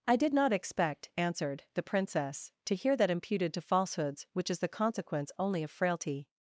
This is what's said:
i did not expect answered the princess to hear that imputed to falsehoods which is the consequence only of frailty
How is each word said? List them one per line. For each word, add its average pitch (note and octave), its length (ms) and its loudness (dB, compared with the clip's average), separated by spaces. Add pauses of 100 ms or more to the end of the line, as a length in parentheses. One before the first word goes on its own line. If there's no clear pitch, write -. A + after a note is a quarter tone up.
i A#3+ 80 6
did C#4 180 4
not C#4 180 4
expect F3+ 640 -2
answered E3 480 -2 (120)
the E3 80 -2
princess E3 680 -2 (140)
to G3+ 100 0
hear C4 220 2
that G3 140 4
imputed F3 420 0
to F3 80 -4
falsehoods E3+ 720 -2
which F3+ 160 -2
is F3+ 100 -2
the F3 80 0
consequence F3+ 720 -2
only F#3+ 260 0
of D3+ 80 -6
frailty E3 560 -2 (180)